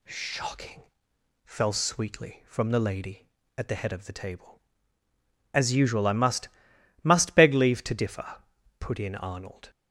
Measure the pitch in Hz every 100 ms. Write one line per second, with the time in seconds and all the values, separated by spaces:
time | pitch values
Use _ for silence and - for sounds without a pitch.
0 | - - - - - - - - - _
1 | _ _ _ _ _ - 107 104 - -
2 | 107 - 117 - _ - 113 120 107 95
3 | 95 95 _ _ _ - - - 107 95
4 | - - 98 87 - - _ _ _ _
5 | _ _ _ _ _ 139 123 131 131 110
6 | 101 107 123 - - _ _ _ _ _
7 | 156 175 - - 160 135 127 120 - 110
8 | 104 - - - _ _ _ _ - -
9 | 101 98 92 90 95 - - _ _